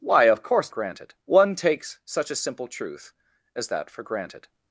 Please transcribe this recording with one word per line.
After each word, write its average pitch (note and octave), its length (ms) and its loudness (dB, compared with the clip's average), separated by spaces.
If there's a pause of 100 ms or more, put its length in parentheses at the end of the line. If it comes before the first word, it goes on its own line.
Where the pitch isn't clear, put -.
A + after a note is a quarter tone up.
"Why, D3+ 240 4
of A2 180 4
course A3 300 0
granted! F#2+ 460 -10 (120)
One F#3+ 300 4
takes - 500 -4
such - 240 -6
a C#3+ 60 -6
simple B2+ 320 -8
truth D#2 440 -12 (420)
as B2 140 -8
that D#2+ 220 -6
for - 120 -16
granted!" G2 460 -10 (220)